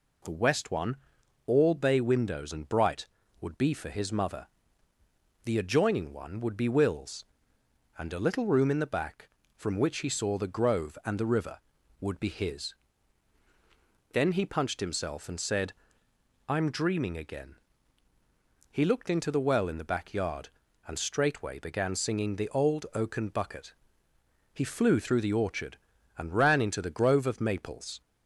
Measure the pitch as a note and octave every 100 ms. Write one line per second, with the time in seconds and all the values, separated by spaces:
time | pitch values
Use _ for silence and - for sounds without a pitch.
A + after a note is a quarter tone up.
0 | _ _ - D#2+ B2 D3 - E2 F#2 C3+
1 | _ _ _ _ - B2+ D#3+ D#3 C3+ C3+
2 | A#2+ B2+ A2 D2+ D2 D#2+ D2+ A2 G#2 D2+
3 | - _ _ _ F2+ D#2+ D3 D3+ F2 G2+
4 | G2 G#2+ F#2 C#2 - _ _ _ _ _
5 | _ _ _ _ A#2+ A2 F#2 C3+ G#3+ D#3+
6 | D2+ C#2 C#2+ G2+ A#2 G#2 A#2+ C3+ C#3 D2+
7 | - - - _ _ _ _ _ _ -
8 | E2 F2 C3 C4 A3+ C3 C3+ D3 D3+ F2+
9 | D2+ - - _ _ _ A2 G2 D3+ -
10 | C#3+ - G#2 G2+ G2 G2 A#2+ G2+ D#2 -
11 | G#2+ G#2 A2+ A#2 - - _ _ _ _
12 | G2 F#2 G#2 - F#2 C#2 - - _ _
13 | _ _ _ _ _ _ _ _ _ _
14 | _ A#2+ D#3+ F3+ F#3+ - C3 - F2+ D#2+
15 | E2 D2 - F2 - G2+ F#2+ - _ _
16 | _ _ _ _ - D3+ D#3 C3 E3 F#3
17 | G#2+ D#2+ D2+ D2 C2+ - _ _ _ _
18 | _ _ _ _ _ _ _ - D#3+ B3+
19 | - E3+ D#3 D3 C3+ B2+ F#2 D#2+ D#2+ F2
20 | - G2+ F2 C#2+ - _ _ _ - D#2+
21 | - - C#3+ - C#2+ C2+ E2 G2+ F#2+ F#2+
22 | - G#2+ G#2 G2+ G#2+ C3+ D3 D3+ - A2
23 | A2 - G#2+ A2+ G2 - - _ _ _
24 | _ _ _ _ _ - C3+ - A#3 C3
25 | - B2 G#2 G#2+ G2+ - C#2 - _ _
26 | _ - E2 F#2+ C#3+ D3+ G#2+ G2 F2 D#2+
27 | B2 C#3 C3 - A2 F#2+ - A#1+ - -
28 | _ _